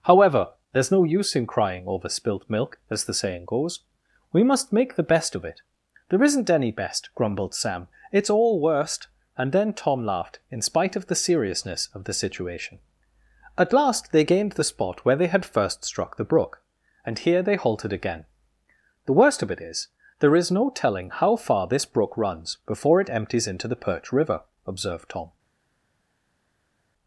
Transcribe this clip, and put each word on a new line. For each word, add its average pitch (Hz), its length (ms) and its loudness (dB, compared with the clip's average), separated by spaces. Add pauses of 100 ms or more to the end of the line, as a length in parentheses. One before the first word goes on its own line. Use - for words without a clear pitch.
"However, 180 460 6 (240)
there's 131 180 2
no 190 120 4
use 180 320 0
in 127 100 0
crying 92 400 -2
over 90 240 -4
spilt - 400 -4
milk, 107 300 -4 (100)
as 110 160 -4
the - 80 -6
saying 90 320 -6
goes. 143 380 -4 (500)
We 180 100 6
must 262 300 2
make 247 220 0
the 160 140 -2
best 160 260 0
of 87 100 -8
it." - 160 -14 (480)
"There 196 140 4
isn't 285 260 2
any 143 220 2
best," - 420 -8
grumbled 101 400 -2
Sam. 90 340 -6 (240)
"It's 202 180 0
all 214 300 4
worst!" 151 480 0 (300)
And 131 140 -2
then 202 220 2
Tom 135 300 -2
laughed, 95 360 -6 (100)
in 117 140 -8
spite 185 320 0
of 190 100 -6
the 185 100 -4
seriousness 98 760 -2
of 98 120 -16
the 104 80 -6
situation. - 640 -8 (800)
At 180 140 2
last 269 380 0
they 156 120 6
gained 185 320 2
the 156 100 -2
spot - 420 -4
where 127 120 6
they 175 100 2
had 175 180 0
first - 400 -2
struck - 320 -6
the 110 80 -4
brook, - 380 0 (420)
and 117 140 -6
here 175 240 2
they 202 140 0
halted 110 360 -2
again. 85 320 -8 (840)
"The 135 60 0
worst 254 300 4
of 104 80 -6
it 87 100 -8
is, 85 280 -12 (320)
there 147 160 6
is 175 140 0
no 214 200 2
telling 92 400 -2
how 208 240 2
far 101 320 0
this 92 180 0
brook - 320 -2
runs 90 500 -4
before 147 340 2
it 190 100 -6
empties 113 380 -2
into 92 180 -8
the 117 100 -4
Perch - 360 -6
River," 131 300 0 (220)
observed 95 440 -8
Tom. 82 240 -12 (1700)